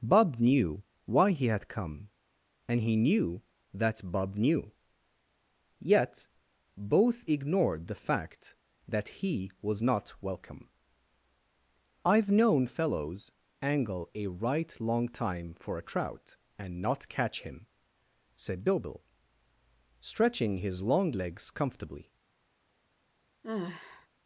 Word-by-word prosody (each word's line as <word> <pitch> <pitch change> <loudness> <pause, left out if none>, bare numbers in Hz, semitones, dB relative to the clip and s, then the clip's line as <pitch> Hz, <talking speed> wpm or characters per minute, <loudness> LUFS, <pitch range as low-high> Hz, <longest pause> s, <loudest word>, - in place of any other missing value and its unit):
Bob 165 - +6
knew 120 - +4 0.2
why 180 - +6
he 145 -8 0
had 110 -4 0
come, 95 -3 -8 0.6
and 120 0 +2
he 110 0 +2
knew 110 - +3 0.3
that 110 +2 0
Bob 95 +1 -3
knew. 120 +1 +2 1.1
Yet - - +3 0.5
both 225 - +3
ignored 150 - +1
the - - -8
fact - - -3 0.3
that 105 -1 -4
he 100 - -2
was 105 +1 -2
not 120 -4 +1
welcome. 95 -2 -8 1.3
"I've 205 +3 +5
known 205 - +6
fellows 100 - -3 0.3
angle 120 -12 -1
a 105 -2 -4
right 125 - -2
long 120 +1 0
time 90 -9 -4
for 85 - -7
a - - -6
trout - - -6 0.2
and 90 -3 -8
not - - -2
catch - - -2
him," - - -13 0.7
said 95 0 -3
Doble, - - -1 1.0
stretching 215 - +1
his 95 0 -4
long 165 - +3
legs 90 -5 -4
comfortably. - - -6
110 Hz, 110 wpm, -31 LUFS, 95-150 Hz, 1.3 s, Bob